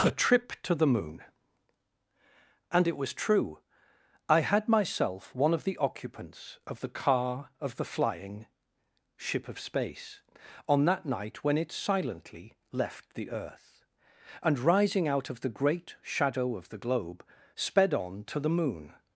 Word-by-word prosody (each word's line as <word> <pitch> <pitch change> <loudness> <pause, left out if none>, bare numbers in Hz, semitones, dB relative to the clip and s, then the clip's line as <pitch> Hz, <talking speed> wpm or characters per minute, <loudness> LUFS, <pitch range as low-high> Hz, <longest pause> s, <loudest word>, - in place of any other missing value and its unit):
A - - +7
Trip 245 -1 +4
to 175 - +2
the 160 -1 +4
Moon. 90 - 0 1.5
And 175 0 +5
it 170 - 0
was 135 -2 -3
true. 205 - +1 0.7
I 155 - +7
had 205 +6 +2
myself 180 - +1
one 150 +6 +4
of 165 - -1
the 195 - -2
occupants - - -5
of - - -8
the - - -5
car 125 0 0
of - - -5
the - - -3
flying 100 +5 -3 0.7
Ship - - -3
of - - -9
Space - - -5 0.4
on 145 0 +5
that 185 +1 +2
night 110 -6 -5
when 145 0 +3
it 160 +2 -1
silently 195 -3 -3 0.2
left - - -4
the - - -7
earth, - - -10 0.6
and 145 -6 +1
rising 195 -1 +5
out 140 -2 0
of 120 -2 -8
the 130 -5 -3
great 150 +8 0
shadow 130 -4 0
of 95 - -12
the 110 - -10
globe, 100 -7 -3 0.3
sped 195 -4 +4
on 95 -5 -3
to 135 +7 -4
the 155 +3 +1
moon. 115 - -2
145 Hz, 155 wpm, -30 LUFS, 120-175 Hz, 1.5 s, A